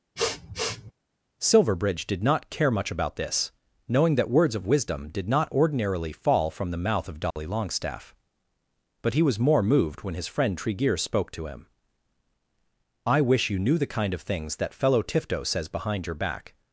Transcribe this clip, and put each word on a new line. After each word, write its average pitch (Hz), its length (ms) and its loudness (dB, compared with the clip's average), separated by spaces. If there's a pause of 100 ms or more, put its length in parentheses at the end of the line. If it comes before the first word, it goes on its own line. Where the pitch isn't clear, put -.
(1400)
Silverbridge 101 640 4
did 92 160 -2
not 139 280 0
care 143 220 2
much - 200 -2
about 82 240 -2
this, - 380 -4 (340)
knowing 147 280 4
that 107 140 2
words 131 260 4
of 95 120 -4
wisdom 80 420 0
did 92 200 -4
not 143 240 0
ordinarily 104 580 0
fall 87 400 0
from 90 200 -6
the 87 60 -4
mouth 92 300 -2
of 78 140 -10
Dolly 78 260 -4
Longstaff. 87 640 -6 (880)
But - 120 0
he 156 100 2
was 123 160 2
more 131 240 4
moved 98 400 2
when 92 120 -4
his 85 120 -6
friend 110 300 -2
Tregear 110 400 0
spoke - 340 -2
to 78 160 -8
him. 67 200 -14 (1400)
"I 131 160 4
wish 127 280 2
you 101 80 0
knew 113 200 2
the 143 100 0
kind 101 260 -2
of 87 80 -6
things 78 360 -4
that - 160 -4
fellow 135 280 2
Tifto 87 440 -2
says 82 240 -4
behind 101 380 -4
your 85 80 -4
back." 78 400 -6 (180)